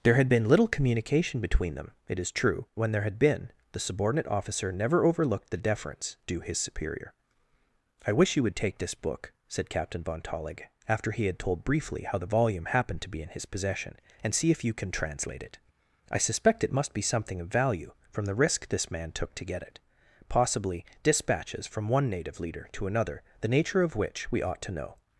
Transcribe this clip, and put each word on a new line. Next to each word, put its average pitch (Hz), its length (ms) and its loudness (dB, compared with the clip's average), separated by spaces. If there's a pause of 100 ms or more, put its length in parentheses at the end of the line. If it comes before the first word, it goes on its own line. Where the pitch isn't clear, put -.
There 120 120 8
had 131 140 6
been 117 200 6
little 220 180 8
communication 131 720 2
between 90 340 2
them, 71 160 -10 (160)
it - 100 -2
is 90 140 -4
true, - 340 2 (100)
when 110 140 0
there 107 140 0
had 107 160 -4
been 131 320 4 (200)
the - 60 -8
subordinate 104 480 0
officer 101 460 -2
never 120 340 2
overlooked 160 440 2
the 92 80 -2
deference - 580 -4 (100)
due 82 140 -2
his - 180 -6
superior. - 560 -6 (920)
"I 107 80 0
wish 156 240 4
you 143 60 4
would 104 140 2
take - 240 -2
this - 160 -4
book," - 360 -6 (160)
said - 220 -4
Captain 85 320 -4
Von 82 200 -6
Tollig, 80 420 -8 (240)
after 110 240 0
he 107 140 -2
had 92 120 0
told 90 260 -2
briefly - 380 -2
how - 160 -4
the 90 80 -4
volume 104 400 2
happened 117 360 0
to - 60 -10
be 82 140 -6
in 80 60 -10
his - 180 -10
possession, 98 480 -6 (300)
"and 107 100 0
see 165 160 4
if - 140 2
you 113 100 0
can 95 160 -6
translate 71 540 -6
it. - 160 -16 (500)
I 120 80 -2
suspect - 460 2
it - 80 -2
must 135 200 0
be 104 100 -4
something 104 380 -2
of 87 120 -8
value, 120 420 0 (160)
from 104 160 -4
the 98 80 -2
risk - 360 0
this - 200 -2
man 82 220 -6
took - 240 -6
to - 80 -10
get 90 180 -6
it; - 160 -18 (500)
possibly 98 560 0 (200)
dispatches - 640 0
from 107 200 -4
one 135 220 2
native 82 300 -6
leader 85 320 -6
to 98 160 -4
another, 98 340 -2 (200)
the 110 60 -2
nature 113 360 2
of - 100 -2
which - 380 -2
we 120 100 0
ought 90 200 -4
to 104 100 -8
know." 71 260 -8 (220)